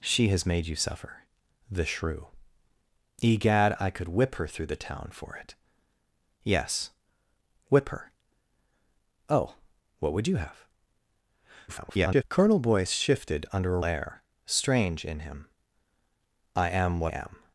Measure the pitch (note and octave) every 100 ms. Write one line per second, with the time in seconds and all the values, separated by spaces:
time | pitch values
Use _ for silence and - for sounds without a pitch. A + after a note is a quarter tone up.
0 | - - A2 F#2+ F2+ E2+ E2 D#2 - -
1 | - - _ _ _ _ _ F#2 D#2+ -
2 | E2 D2 - - - _ _ _ _ _
3 | _ - A#2 A2 A2 G#2+ G#2 - F#2+ -
4 | E2+ F2+ C3 - D#2+ - D#2 D2+ - C2+
5 | - - - - - - _ _ _ _
6 | _ _ _ _ - F2+ - - - _
7 | _ _ _ _ _ _ _ C#3 C#3 -
8 | - _ _ _ _ _ _ _ _ _
9 | _ _ - D3 C2+ - _ _ _ _
10 | D2+ E2 B2 E3 D2 - _ _ _ _
11 | _ _ _ _ _ - - - - G2
12 | E2 C#3 - - G#3 G#3 A#2 G#2 F#2 -
13 | - C3 - D2+ - G2 F2+ F2+ E2+ D#2
14 | - - _ _ - - - B2+ F#2+ D#2+
15 | - D#2 D2+ C#2+ - _ _ _ _ _
16 | _ _ _ _ _ - F2 F#2 F2+ E2+
17 | E2 - - - _